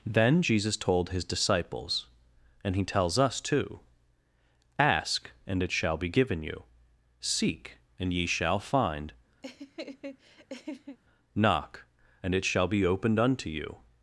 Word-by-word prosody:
Then 115 +9 +5
Jesus 110 - +2
told 90 -3 0
His 90 -2 -3
disciples, 70 - 0 0.6
and 100 -2 -2
He 100 - +1
tells 90 +1 +1
us 135 -5 +3
too, - - -2 1.0
"Ask, - - +3 0.2
and 95 -1 -2
it 90 - -2
shall 80 - +1
be 85 +2 -4
given 95 -4 +1
you; 75 - -9 0.6
seek, - - -1 0.2
and 90 0 -2
ye 90 -1 0
shall 90 +2 +1
find; 95 - -1 2.2
knock, - - +1 0.4
and 90 -1 -2
it 95 - +1
shall 90 -1 +2
be 105 -2 +1
opened 95 +5 +1
unto 125 0 +2
you." 80 -1 -8
95 Hz, 130 wpm, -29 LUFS, 90-110 Hz, 2.2 s, Then